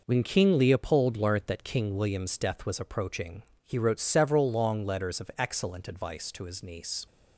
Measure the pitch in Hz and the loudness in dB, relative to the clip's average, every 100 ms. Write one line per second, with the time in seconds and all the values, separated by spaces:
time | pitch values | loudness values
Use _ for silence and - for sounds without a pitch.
0 | - 123 117 190 196 160 131 131 - 147 | 2 0 4 6 6 6 6 4 4 4
1 | 127 110 104 104 - - - 131 107 98 | 4 2 2 2 -2 -8 -4 -2 -2 0
2 | 107 98 92 - 98 - - - 98 - | -2 -2 -6 -4 -4 -4 -6 -6 -6 -6
3 | 92 - 85 92 - _ _ 123 113 107 | -6 -6 -10 -12 -18 _ _ 0 0 0
4 | - 160 147 147 135 113 113 107 101 95 | 2 2 4 4 2 2 0 0 -2 -2
5 | 92 - 92 - 123 - 95 90 - 87 | -4 -6 -10 -6 -6 -4 -8 -8 -12 -8
6 | 85 82 - - 90 90 92 85 - - | -8 -8 -12 -12 -12 -12 -12 -14 -10 -10
7 | - _ _ | -12 _ _